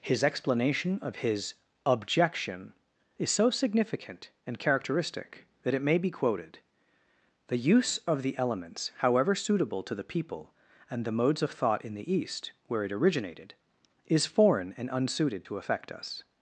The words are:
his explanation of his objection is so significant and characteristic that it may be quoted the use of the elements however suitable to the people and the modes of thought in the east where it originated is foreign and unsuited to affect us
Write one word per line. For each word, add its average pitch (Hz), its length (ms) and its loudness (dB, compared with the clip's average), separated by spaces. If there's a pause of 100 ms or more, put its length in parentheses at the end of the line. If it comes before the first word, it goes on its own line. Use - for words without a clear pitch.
his 120 200 2
explanation 139 800 0
of 120 140 -6
his 107 360 -2 (320)
objection 110 880 0 (460)
is 147 100 -2
so 233 220 4
significant 214 800 -2 (160)
and 120 100 -6
characteristic - 880 -2 (160)
that 127 140 0
it 131 60 -2
may 147 180 2
be 180 100 0
quoted 101 480 -2 (920)
the 127 100 0
use 185 480 4
of 143 160 0
the 131 120 -2
elements 104 640 -4
however 131 380 4
suitable 147 480 0
to - 100 -6
the 101 100 -4
people - 520 -6 (340)
and 120 160 -4
the 117 60 -2
modes 123 320 2
of 147 80 -2
thought 110 340 0
in 110 80 -8
the 104 180 -6
east - 400 -2 (140)
where 110 180 -2
it 98 80 -4
originated 107 600 0 (540)
is 156 180 2
foreign 107 500 4
and 123 160 -6
unsuited 127 540 -2
to - 140 -8
affect - 340 -4
us - 320 -12 (200)